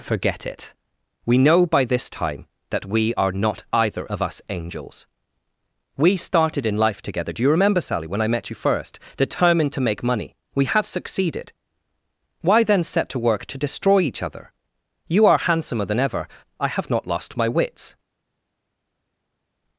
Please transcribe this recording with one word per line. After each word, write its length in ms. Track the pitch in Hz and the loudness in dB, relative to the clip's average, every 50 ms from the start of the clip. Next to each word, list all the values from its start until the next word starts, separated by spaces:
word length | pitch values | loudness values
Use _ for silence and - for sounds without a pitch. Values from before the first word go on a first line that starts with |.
Forget 460 | - - 113 95 - 101 90 - - | -4 -4 -4 -2 -2 -4 -4 -4 -8
it. 260 | - - - - - _ _ _ _ _ _ _ _ _ _ _ | -10 -8 -8 -12 -14 _ _ _ _ _ _ _ _ _ _ _
We 100 | 120 123 | 2 4
know 300 | 127 131 147 165 180 180 | 4 6 6 6 4 4
by 180 | 160 - 143 131 | 2 2 0 2
this 240 | 110 127 123 - - | 2 0 -2 -2 -6
time 380 | - - 87 78 73 71 - _ _ _ _ _ | -6 -4 -4 -4 -4 -6 -14 _ _ _ _ _
that 160 | - 98 - | -6 -6 -4
we 260 | 98 101 113 110 110 - | -2 0 0 0 0 0
are 160 | - 98 98 95 | 0 0 0 0
not 320 | 95 104 107 98 - - _ - | 0 -2 -2 -2 -4 -8 _ 0
either 320 | 117 113 107 - - 82 | 0 0 0 -2 -6 -6
of 160 | - 104 92 | -6 -4 -4
us 200 | 95 85 - - - - | -2 -4 -4 -8 -8 -6
angels. 560 | 101 87 82 82 - 78 71 - - - - _ _ _ _ _ _ _ _ _ _ _ _ _ _ _ _ _ _ | -6 -6 -6 -8 -8 -10 -10 -10 -14 -14 -16 _ _ _ _ _ _ _ _ _ _ _ _ _ _ _ _ _ _
We 180 | - 147 175 202 | 2 2 4 4
started 500 | 180 - - - 170 160 156 - 139 117 | 2 -2 0 2 2 2 2 0 -2 -2
in 120 | 110 101 | 0 0
life 240 | 104 110 110 104 - | 2 2 0 0 -2
together 320 | - - 90 90 85 85 82 | -8 -6 -4 -4 -6 -4 -4
do 100 | 107 120 | 0 2
you 80 | 139 | 2
remember, 300 | 156 175 190 208 202 175 | 4 4 2 2 2 0
Sally, 260 | - - 101 85 80 | -2 -2 -4 -4 -4
when 140 | 80 92 107 | -4 -2 -2
I 120 | 110 110 117 | 0 0 0
met 160 | 113 - - | -2 -2 -8
you 60 | 113 | -12
first? 440 | - - 147 120 82 - - - - - - - | -2 0 0 0 0 -2 -8 -14 -14 -20 -20 -2
determined 560 | - 135 139 - - 180 175 170 170 156 139 - | -2 -2 -2 2 2 2 4 4 4 2 0 0
to 140 | 143 131 | 0 0
make 140 | 117 107 - | 0 0 0
money. 360 | 123 123 123 107 78 - _ _ _ _ _ | 0 0 0 0 -2 -8 _ _ _ _ _
We 100 | 139 139 | 0 0
have 220 | 131 - 214 208 | 2 2 0 0
succeeded. 640 | - - 175 - - - - 190 165 - - - - _ _ _ _ _ _ _ _ _ _ _ _ _ _ _ _ _ _ | 0 -4 -4 -4 -4 -2 0 -2 0 -2 -4 -10 -10 _ _ _ _ _ _ _ _ _ _ _ _ _ _ _ _ _ _
Why 220 | - 170 208 233 226 | 2 4 4 4 4
then 200 | 214 208 180 165 | 4 2 2 2
set 260 | - - 175 - _ | 0 0 -2 -2 _
to 100 | - 127 | -4 0
work 260 | 113 120 110 101 - | 2 2 0 0 -4
to 100 | - - | -12 -6
destroy 420 | 131 147 139 - - - 196 202 196 | -4 -4 -4 -4 0 2 4 4 4
each 240 | 180 131 - - 92 | 2 0 -2 -4 -6
other? 300 | 78 - - - - _ _ _ _ _ _ _ _ _ _ _ _ | -6 -8 -10 -18 -18 _ _ _ _ _ _ _ _ _ _ _ _
You 160 | 160 202 220 | 2 6 6
are 140 | 196 160 139 | 6 6 4
handsomer 460 | - - 165 165 151 - 127 113 101 | 2 0 0 0 0 -2 -2 -2 0
than 140 | 90 104 117 | 0 0 0
ever, 280 | 135 135 - 87 80 - - - _ _ _ _ | 0 0 -2 -4 -6 -8 -14 -20 _ _ _ _
I 100 | 139 135 | -6 -2
have 200 | - - 175 - | -2 -4 -2 0
not 180 | 127 113 - | -2 -2 0
lost 300 | 95 87 85 - - - | -2 -4 -4 -4 -6 -4
my 120 | - 113 113 | -2 -2 0
wits. 460 | 123 165 147 - _ - - - - _ _ _ _ _ _ _ _ _ _ _ _ _ _ _ _ _ _ _ _ _ _ _ _ _ _ _ _ _ _ _ _ _ _ _ _ | 0 0 -2 -2 _ -10 -12 -12 -12 _ _ _ _ _ _ _ _ _ _ _ _ _ _ _ _ _ _ _ _ _ _ _ _ _ _ _ _ _ _ _ _ _ _ _ _